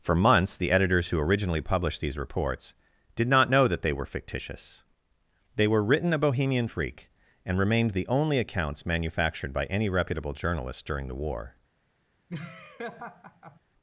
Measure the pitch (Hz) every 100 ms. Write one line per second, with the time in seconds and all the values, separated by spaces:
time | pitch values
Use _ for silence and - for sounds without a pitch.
0 | - 85 107 107 95 - 82 92 95 90
1 | 85 82 76 101 98 80 - 92 85 -
2 | 73 71 67 - 71 60 - - _ _
3 | _ - 120 135 - 139 127 85 80 69
4 | 69 78 - 64 - - - - _ _
5 | _ _ _ _ _ - 107 110 104 147
6 | 175 156 147 120 135 127 117 - 67 -
7 | - _ _ _ - 92 98 113 117 92
8 | - 131 156 139 104 98 76 76 - 82
9 | 82 - 80 - 71 69 71 98 107 90
10 | 85 78 69 73 87 82 64 - - 71
11 | 65 65 76 58 57 _ _ _ _ _
12 | _ _ _ 165 - - - - 233 -
13 | 233 - - _ - - _ _